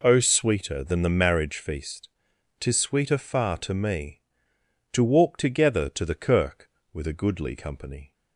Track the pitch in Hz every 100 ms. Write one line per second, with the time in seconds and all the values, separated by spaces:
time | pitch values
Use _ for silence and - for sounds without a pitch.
0 | 123 127 - - 113 104 - 71 82 87
1 | 87 90 90 85 76 - - 71 - -
2 | - _ _ _ _ _ 123 117 - 143
3 | 143 143 - 131 107 82 - 98 104 85
4 | 71 - _ _ _ _ _ _ _ -
5 | 117 147 165 - 139 127 151 101 71 -
6 | 82 80 - 113 71 - - _ _ 85
7 | 78 76 104 85 69 69 78 67 69 69
8 | 69 _ _